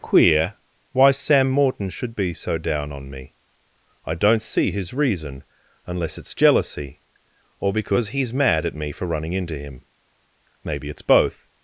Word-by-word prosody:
"Queer 80 +1 +4 0.4
why 135 +1 +7
Sam 135 0 +3
Morton 130 -7 +1
should 115 +6 -6
be 95 -4 -1
so 80 - -3
down 75 -2 -3
on 70 -1 -9
me. 65 -1 -12 0.7
I 80 - -3
don't 105 +6 +3
see - - 0
his 100 -1 -5
reason 85 - -2 0.4
unless 85 -3 -4
it's - - -5
jealousy, 70 0 +2 0.6
or 100 - 0
because 110 +1 0
he's 130 -1 -2
mad 110 - +2
at 85 - -3
me 75 -1 -5
for 90 - -6
running 80 0 -3
into 90 -5 -3
him. 70 -3 -11 0.8
Maybe 75 0 -5
it's 75 - -9
both. - - +3
85 Hz, 160 wpm, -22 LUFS, 75-115 Hz, 0.8 s, why